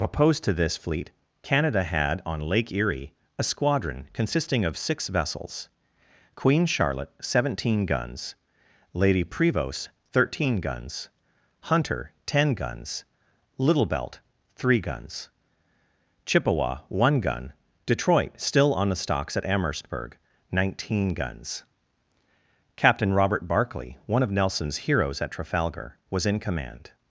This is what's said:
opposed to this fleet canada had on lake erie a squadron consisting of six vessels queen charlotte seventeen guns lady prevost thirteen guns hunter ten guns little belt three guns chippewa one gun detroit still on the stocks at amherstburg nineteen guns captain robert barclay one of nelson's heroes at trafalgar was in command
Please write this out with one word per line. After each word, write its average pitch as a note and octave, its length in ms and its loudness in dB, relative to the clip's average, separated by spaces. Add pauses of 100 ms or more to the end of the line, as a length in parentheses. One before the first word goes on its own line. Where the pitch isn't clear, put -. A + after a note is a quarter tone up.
opposed D3 440 2
to G2+ 80 2
this D#2+ 240 2
fleet E2 340 -6 (320)
canada C#3 400 2
had D#2+ 420 0
on D#2 160 -4
lake G2 300 0
erie E2+ 420 -2 (240)
a - 60 -2
squadron F#2+ 680 -2
consisting A2+ 520 0
of D#2+ 100 0
six - 340 -4
vessels - 600 -4 (640)
queen D3+ 320 4
charlotte C#2 460 -2 (100)
seventeen A#2 640 0
guns B1 480 -6 (600)
lady F#2 280 4
prevost E2+ 680 -2 (220)
thirteen B2+ 480 0
guns B1+ 500 -8 (560)
hunter D3 480 0 (120)
ten C#3+ 300 2
guns A#1+ 500 -8 (540)
little C#3 260 4
belt D2 360 -4 (340)
three B2+ 240 4
guns - 500 -8 (960)
chippewa C#2+ 540 0 (100)
one C3 300 2
gun C2+ 340 -4 (320)
detroit B2+ 560 0
still C#3+ 320 4
on F#2+ 160 2
the F#2+ 60 2
stocks D2 420 -4
at - 80 -2
amherstburg D2+ 720 -2 (340)
nineteen F#2+ 580 0
guns C2 540 -6 (1120)
captain A#2 380 4
robert F#2+ 340 2
barclay E2+ 500 -2 (100)
one B2 160 2
of G#2 80 -2
nelson's F#2+ 460 0
heroes F2 440 0
at D2 80 -4
trafalgar E2 680 -4 (120)
was F#2 160 0
in G#2 140 2
command C#2 520 -6 (200)